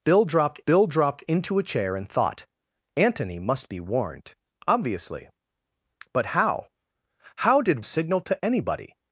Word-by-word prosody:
Bill 190 +8 +6
dropped 150 -2 +1
bill 185 +8 +6
dropped 145 -2 +1
into 180 +4 0
a 195 - +2
chair 95 -1 -2
and 95 +1 -8
thought. - - -1 0.5
Antony 85 -1 +1
must 130 +7 -3
be 95 -3 -9
warned. 100 0 -4 0.3
Obviously. - - -1 0.8
But - - 0
how? - - +1 0.7
How 255 +5 +5
did 200 - +1
signal 160 - 0
to 195 -1 -3
anybody? 235 +4 -2
155 Hz, 140 wpm, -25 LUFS, -, 0.8 s, Bill